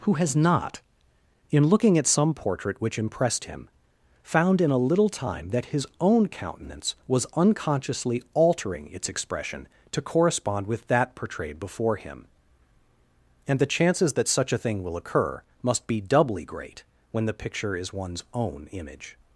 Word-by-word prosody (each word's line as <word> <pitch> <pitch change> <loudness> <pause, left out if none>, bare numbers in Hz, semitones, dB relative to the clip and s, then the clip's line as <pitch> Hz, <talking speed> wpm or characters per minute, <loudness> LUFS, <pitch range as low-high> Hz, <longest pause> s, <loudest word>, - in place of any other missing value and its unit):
Who 205 - +3
has 175 -6 0
not, 170 +3 +2 0.7
in 145 0 +6
looking 215 0 +6
at 150 -6 +2
some 150 +6 +5
portrait 100 -7 -5
which 115 +1 -3
impressed 110 0 -1
him, - - -14 0.5
found 185 +3 +3
in 160 -5 +4
a 130 - +3
little 175 +12 +4
time 125 - -7
that 125 +7 -3
his 140 -2 0
own 210 +5 +5
countenance - - -7
was 130 -1 +1
unconsciously 145 - +1
altering 150 - +2
its - - -5
expression - - -6 0.2
to - - -2
correspond 160 - +1
with 115 +1 -5
that 125 0 +2
portrayed 75 +1 -9
before 110 +3 -2
him; - - -16 1.2
and 140 -1 0
the 140 - +3
chances 175 -2 +3
that - - 0
such 135 -1 +2
a 120 - -1
thing 105 -6 -3
will 85 -1 -6
occur 85 - -1 0.2
must 125 -3 0
be 115 -2 -1
doubly 95 -2 +2
great - - -13 0.3
when 110 0 -2
the 110 - -1
picture 100 -2 -6
is 90 +1 -6
one's 95 -4 -8
own 75 -12 -5
image. - - -13
125 Hz, 160 wpm, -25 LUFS, 105-165 Hz, 1.2 s, in